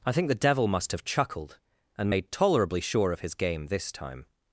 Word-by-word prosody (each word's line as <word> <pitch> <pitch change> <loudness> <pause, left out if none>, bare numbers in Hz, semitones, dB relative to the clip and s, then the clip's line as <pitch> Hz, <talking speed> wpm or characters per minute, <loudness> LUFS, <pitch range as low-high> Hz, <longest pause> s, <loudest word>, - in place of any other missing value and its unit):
I 125 - +1
think 170 +4 +1
the 135 - +3
devil 140 -5 +4
must 90 -3 -1
have - - -5
chuckled 75 -2 -3 0.4
and 100 -1 -2
made 95 -1 0
tolerably 110 - +3
sure 95 +1 +1
of 85 - -5
his 85 -4 -7
game 85 -4 -3
this 100 +3 -3
time. 65 -1 -12
95 Hz, 210 wpm, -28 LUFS, 85-125 Hz, 0.4 s, devil